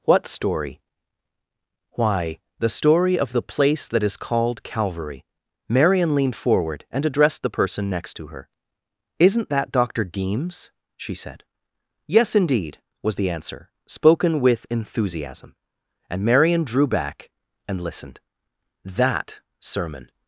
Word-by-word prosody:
What - - +5
story? 75 -3 -2 1.1
Why, 95 -8 -1 0.2
the 115 - 0
story 175 +8 +4
of 130 -4 -2
the 120 - +1
place 145 +1 +1
that 115 -1 0
is 105 -1 0
called 120 0 -2
Calvary!" 85 - -5 0.5
Marion 160 - +4
leaned 135 -4 +1
forward 80 -4 0
and 140 +5 -3
addressed 150 +1 +3
the 125 - -1
person 100 +1 -1
next 90 -2 -4
to 80 - -11
her. 70 -3 -13 0.7
"Isn't 195 +6 +5
that 140 -1 -1
Doctor 120 -4 +1
Deems?" 100 - -4 0.2
she - - -7
said. - - -4 0.6
"Yes 225 +1 +5
indeed!" 130 - +1 0.3
was 110 -1 -1
the 95 -2 0
answer, 80 -3 -7 0.2
spoken 160 0 +4
with 125 -3 +2
enthusiasm. 100 - -4 0.5
And 90 +3 -4
Marion 155 +9 +5
drew 140 +1 +2
back, 75 - -4 0.4
and 95 -3 -4
listened. 85 -2 -7 0.6
That 125 +7 -1 0.2
sermon! 70 -7 -4
115 Hz, 130 wpm, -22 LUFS, 90-145 Hz, 1.1 s, What